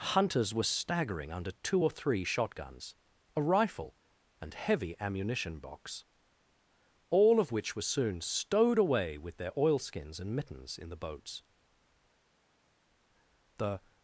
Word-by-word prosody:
Hunters 170 Hz, -, +3 dB
were 115 Hz, 0 st, 0 dB
staggering 105 Hz, -, 0 dB
under 90 Hz, +2 st, -6 dB
two 185 Hz, -3 st, +2 dB
or 160 Hz, -, +4 dB
three 120 Hz, -10 st, -1 dB
shotguns, 65 Hz, -6 st, -4 dB, 0.4 s
a 155 Hz, -, 0 dB
rifle 190 Hz, +6 st, +2 dB, 0.5 s
and -, -, -11 dB
heavy 85 Hz, -1 st, -1 dB
ammunition 100 Hz, -3 st, -3 dB
box, -, -, -11 dB, 1.1 s
all 215 Hz, +5 st, +8 dB
of 190 Hz, -, +1 dB
which 110 Hz, -1 st, -3 dB
were 105 Hz, +7 st, 0 dB
soon 110 Hz, -10 st, 0 dB
stowed 220 Hz, -, +3 dB
away 130 Hz, -, +3 dB
with 85 Hz, +3 st, -12 dB
their 90 Hz, +6 st, -7 dB
oilskins 130 Hz, -, 0 dB
and 100 Hz, +6 st, -6 dB
mittens 65 Hz, -, -7 dB
in -, -, -13 dB
the -, -, -13 dB
boats. -, -, -9 dB, 2.1 s
The 100 Hz, -3 st, -3 dB
110 Hz, 130 wpm, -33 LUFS, -, 2.1 s, all